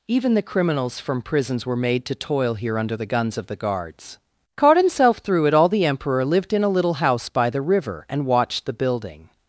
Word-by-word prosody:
Even 250 +1 +1
the 210 - +3
criminals 155 -12 -2
from 135 -3 -4
prisons 130 -2 -2
were 125 -1 -3
made 125 0 -1
to 135 - -5
toil 130 -6 -2
here 110 0 -4
under 110 0 -3
the 110 0 -7
guns 115 0 -2
of - - -6
the 105 - -9
guards; 95 -7 -7 0.4
caught 295 +2 +7
himself 310 -10 +4
through 175 -6 0
it 150 - +3
all 160 +3 +7
the 200 -3 +1
emperor 135 -2 -1
lived 180 +9 0
in 210 -1 +2
a - - +3
little 180 -3 +1
house 125 -6 0
by 120 -2 +1
the 140 +2 -3
river 190 +4 -1
and 140 +1 -4
watched 125 -2 0
the - - -4
building. 110 - -5
135 Hz, 220 wpm, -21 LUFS, 120-180 Hz, 0.4 s, caught